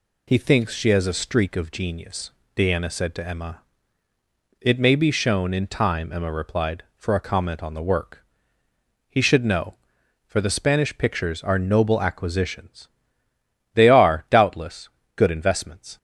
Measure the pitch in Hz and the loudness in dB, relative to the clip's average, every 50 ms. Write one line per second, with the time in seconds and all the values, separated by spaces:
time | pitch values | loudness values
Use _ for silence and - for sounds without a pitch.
0 | _ _ _ _ _ _ 131 117 - - 147 123 113 - - - - 110 104 98 | _ _ _ _ _ _ 0 0 2 2 2 2 2 -2 -8 -2 0 2 2 2
1 | 92 92 87 - - _ - 120 101 92 - 95 82 80 - - 92 87 82 82 | 2 -2 -4 -6 -8 _ 0 0 0 0 -2 -6 -8 -6 -8 -8 -8 -8 -8 -10
2 | 82 - - - - - _ _ _ _ _ - 98 92 90 85 87 82 - - | -14 -14 -14 -16 -16 -16 _ _ _ _ _ -2 0 0 0 -2 -4 -6 -6 -6
3 | 92 85 - - 85 87 87 82 82 82 85 - _ _ _ _ _ _ _ _ | -6 -6 -6 -10 -10 -10 -10 -10 -10 -12 -14 -16 _ _ _ _ _ _ _ _
4 | _ _ _ _ _ _ _ _ _ _ _ _ - 123 123 127 127 127 135 143 | _ _ _ _ _ _ _ _ _ _ _ _ -2 0 0 2 2 2 4 4
5 | 160 156 139 - - 127 104 95 90 90 92 95 98 - - - 113 95 82 82 | 2 0 0 0 -2 0 0 0 0 -2 -2 -4 -4 -6 -4 -2 -2 0 0 -4
6 | 80 82 87 87 85 82 78 80 78 - - 87 80 80 80 85 - _ _ _ | -6 -8 -8 -8 -6 -6 -6 -8 -8 -6 -6 -4 -4 -4 -6 -10 -16 _ _ _
7 | - - 104 98 - - 101 95 90 85 82 - 85 78 78 78 80 90 95 82 | -4 -2 -2 -2 -2 -2 -2 -2 -2 -2 -6 -8 -10 -10 -10 -8 -2 -2 -2 -2
8 | - _ - _ _ _ _ _ _ _ _ _ _ _ _ _ _ _ _ _ | -2 _ -20 _ _ _ _ _ _ _ _ _ _ _ _ _ _ _ _ _
9 | _ _ _ 135 123 - - 135 120 113 95 85 - - - _ _ _ _ _ | _ _ _ 0 2 2 2 2 2 0 -2 -2 -2 -8 -14 _ _ _ _ _
10 | _ _ _ _ _ _ _ 107 95 104 - - - 139 143 151 147 - - - | _ _ _ _ _ _ _ -2 -2 -2 -4 -2 0 0 0 2 0 -2 -4 -4
11 | - 117 - - 92 85 80 - - 101 95 95 92 95 104 107 113 107 110 101 | -4 -4 -2 -4 -6 -6 -6 -6 -2 -2 0 0 0 2 2 2 4 2 0 0
12 | 95 90 - - - 87 85 92 90 - - - - - _ - - _ _ _ | 0 -4 -4 -4 -8 -4 -2 -2 -2 -4 -6 -14 -18 -20 _ -20 -20 _ _ _
13 | _ _ _ _ _ _ _ _ _ _ _ _ _ _ _ 110 113 117 135 131 | _ _ _ _ _ _ _ _ _ _ _ _ _ _ _ 6 6 8 10 8
14 | 104 85 80 80 - _ - 113 107 92 - 82 80 80 - - - _ _ _ | 8 6 4 -2 -2 _ 4 4 4 4 0 -10 -14 -12 -14 -18 -20 _ _ _
15 | _ _ _ - 113 87 82 80 80 95 92 - - 82 80 - _ - - _ | _ _ _ 2 2 2 2 0 0 -2 -2 -2 -6 -12 -18 -20 _ -20 -20 _